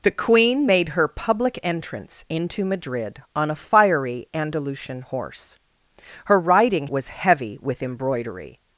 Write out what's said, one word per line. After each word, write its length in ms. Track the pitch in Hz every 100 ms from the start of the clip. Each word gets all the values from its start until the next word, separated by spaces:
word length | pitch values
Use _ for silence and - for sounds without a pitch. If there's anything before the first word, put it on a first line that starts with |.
The 60 | 196
queen 580 | - - 226 233 262 277
made 240 | 185 165
her 180 | 160 156
public 520 | - - 214 247 -
entrance 600 | 175 170 - 110 - - -
into 340 | 160 170 -
Madrid 580 | 190 190 139 123 107 - _ 151
on 140 | 151
a 60 | 151
fiery 720 | - 214 208 156 131 123 -
Andalusian 680 | 160 151 151 139 139 - 127
horse. 560 | 123 131 85 - - - _ _ _ _ - -
Her 160 | - 202
riding 480 | 165 185 240 180 139
was 180 | 135 -
heavy 500 | - 190 156 113 101
with 200 | 131 127
embroidery. 800 | 127 123 131 123 117 92 85 123 _